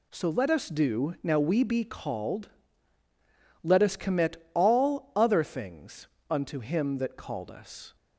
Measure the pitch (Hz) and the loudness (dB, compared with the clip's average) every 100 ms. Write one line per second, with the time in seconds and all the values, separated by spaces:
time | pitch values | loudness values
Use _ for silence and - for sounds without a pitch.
0 | _ - 175 170 277 320 - 156 143 110 | _ -4 0 2 2 0 0 0 2 2
1 | 147 175 175 156 147 214 220 233 233 - | -2 -4 0 2 4 2 2 0 -2 -8
2 | 156 113 107 208 - _ _ _ _ _ | -6 -4 -4 -4 -8 _ _ _ _ _
3 | _ _ _ _ _ _ 160 185 202 - | _ _ _ _ _ _ 2 4 4 0
4 | 196 180 165 - - 170 196 240 285 285 | -2 0 0 -2 -8 2 4 4 2 -2
5 | - - 226 196 147 135 98 80 90 - | -4 2 4 4 2 -6 -10 -12 -18 -18
6 | - _ _ 151 139 139 113 165 143 139 | -20 _ _ -4 -4 -8 -4 -2 -2 -2
7 | 131 - - 104 92 107 110 - - _ | -4 -6 -8 -8 -8 -16 -18 -18 -18 _
8 | _ | _